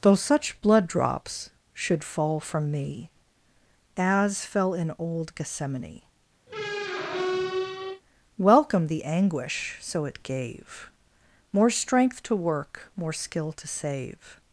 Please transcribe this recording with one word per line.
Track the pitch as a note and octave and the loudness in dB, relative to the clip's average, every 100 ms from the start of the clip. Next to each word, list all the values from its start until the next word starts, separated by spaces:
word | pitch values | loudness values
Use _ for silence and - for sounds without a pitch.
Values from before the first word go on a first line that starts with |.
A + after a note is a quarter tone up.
Though | G3+ | 8
such | G3 - D4 - - | 6 4 2 2 0
blood | G#3 A3 F3 | 6 6 4
drops | - B2+ B2+ - - - _ _ | 0 0 -2 -8 -12 -14 _ _
should | - - E3 | -8 -2 -2
fall | - - D#3 D#3 | -2 -2 -2 -2
from | - D#3 D3 | -2 -2 -2
me | D3 C#3+ C#3+ E3 _ _ _ _ _ _ _ _ | -2 -6 -8 -14 _ _ _ _ _ _ _ _
As | - F#3 G3 G3+ G3 | 0 2 4 2 0
fell | - G#3 F#3 | -2 0 0
in | F3+ E3 - | 0 -4 -4
old | E3 E3 D#3+ | -4 -4 -6
Gethsemane, | - D3 - C#3 C3+ E2 - _ _ _ _ _ G#4+ G#4 G#4 G4+ F#4+ F#4 F4+ F#4 F#4 F#4 F#4 F#4+ F#4+ F#4+ F#4+ _ _ _ - | -8 -10 -6 -6 -6 -8 -16 _ _ _ _ _ -8 -6 -6 -6 -6 -6 -2 0 0 0 -2 -4 -6 -10 -12 _ _ _ 2
Welcome | F#3+ B3+ D4+ F#3+ D#3 | 6 6 6 -2 0
the | D#3+ | -4
anguish, | C#3+ E3 G3 D3+ B2 - - - | -2 2 2 0 -4 -8 -8 -12
so | - E3+ D3 | -6 -4 -6
it | - | -8
gave | - C3 A#2+ - - - - _ _ _ _ _ _ | -8 -6 -6 -10 -16 -18 -18 _ _ _ _ _ _
More | G3+ A#3 | 4 4
strength | - - B3+ B3+ - | 2 2 4 4 0
to | - | -2
work | G#3 E3+ D3+ - - - - | 0 2 0 -4 -14 -14 -6
more | D#3+ | -6
skill | D#3 - E3+ D#3 | -6 -6 -4 -4
to | - D3 | -8 -10
save. | - D3+ C#3 B2+ - - - _ | -6 -4 -4 -8 -12 -20 -20 _